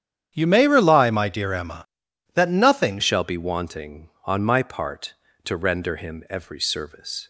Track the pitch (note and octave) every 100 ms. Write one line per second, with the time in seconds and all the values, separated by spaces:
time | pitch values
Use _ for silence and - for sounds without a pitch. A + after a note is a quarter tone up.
0 | _ _ _ D3+ E3 G#3 C#4+ C#4+ F3 D#3
1 | A#2+ A2 G#2 G#2 G2 F#2 F2 D#2 - _
2 | _ _ _ - F3 F3+ B3+ C#4 A2 G2
3 | - G2 F2+ F2 F2 F2 E2+ D#2 D2+ D2
4 | D#2+ _ - G2 G#2 B2+ B2+ - D2+ C#2+
5 | - _ _ _ - F2 F#2 F2 F2 D#2+
6 | E2+ D#2+ - F#2+ - D2 - E2+ D2 -
7 | - -